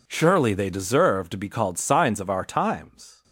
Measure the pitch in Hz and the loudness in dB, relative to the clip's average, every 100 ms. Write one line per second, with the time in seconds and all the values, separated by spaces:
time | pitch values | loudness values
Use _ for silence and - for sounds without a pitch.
0 | _ - 156 190 120 98 98 92 92 135 | _ 2 4 4 2 0 -2 -4 0 2
1 | 175 95 92 101 98 - 101 85 - 143 | 4 2 -4 -8 -6 -2 -2 -2 0 2
2 | 135 104 95 95 87 - 196 117 73 _ | 2 0 -2 -4 -2 -2 -2 -4 -10 _
3 | - _ _ | -20 _ _